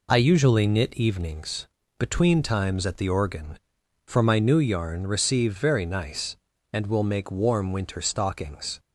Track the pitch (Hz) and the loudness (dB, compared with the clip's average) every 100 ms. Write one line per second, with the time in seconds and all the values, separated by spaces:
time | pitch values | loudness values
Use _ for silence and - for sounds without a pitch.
0 | - 123 127 175 135 110 104 107 120 - | 2 4 6 6 6 6 4 2 0 0
1 | 113 98 82 78 78 - - _ _ _ | -2 0 -6 -8 -10 -12 -14 _ _ _
2 | - - 175 170 - 107 98 95 92 - | -4 2 4 4 2 0 0 0 -4 -2
3 | 95 95 101 80 76 71 _ _ _ _ | -2 0 0 -4 -12 -16 _ _ _ _
4 | _ 127 113 110 110 160 135 92 82 85 | _ 2 4 4 4 2 2 -2 -4 -6
5 | 95 104 - 131 117 95 151 135 85 95 | -4 -2 0 0 0 0 -2 0 -2 -6
6 | 73 - - - _ _ _ 107 101 107 | -6 -10 -10 -12 _ _ _ -8 -2 -2
7 | 104 101 - 95 113 113 95 95 92 - | 0 -2 -4 -2 0 0 -2 -4 -6 -6
8 | - - 98 - 78 71 - - _ | -6 -2 -4 -4 -12 -12 -14 -14 _